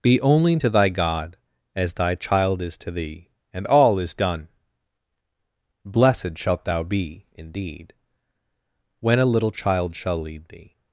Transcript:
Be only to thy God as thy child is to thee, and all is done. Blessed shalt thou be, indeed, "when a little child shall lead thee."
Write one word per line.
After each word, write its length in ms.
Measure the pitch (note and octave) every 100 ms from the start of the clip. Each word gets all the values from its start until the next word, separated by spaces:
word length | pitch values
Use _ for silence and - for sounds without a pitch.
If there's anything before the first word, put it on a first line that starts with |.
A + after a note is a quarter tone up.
Be 180 | B2 B2
only 380 | C3+ D3+ E3+ E3
to 120 | B2
thy 200 | G#2 G2
God 480 | F#2 E2+ E2 D#2+ - _ _ _
as 180 | G2 F2+
thy 220 | - F2
child 460 | F2+ - G2 F#2+ F#2
is 160 | F2 -
to 120 | -
thee, 400 | F2 D#2+ E2 _ _ _
and 140 | F#2 G2
all 320 | C#3+ B2+ F#2+
is 160 | F2
done. 340 | - F#2 E2 D#2 _ _ _ _ _ _ _ _ _ _ _ _ _
Blessed 520 | G2+ A#2 C3 - F2 E2
shalt 280 | - F2+
thou 180 | - E2
be, 440 | E2 G2+ E2 E2+ _
indeed, 580 | - D#2+ F#2 F#2 D2+ - _ _ _ _ _ _ _ _ _ _ _
"when 180 | A#2 A#2+
a 60 |
little 260 | B2+ A2+ A2
child 440 | - G2 F#2 F2+
shall 220 | E2+ F#2 E2+
lead 320 | D#2 D#2 D#2
thee." 280 | E2+ F#2 _ _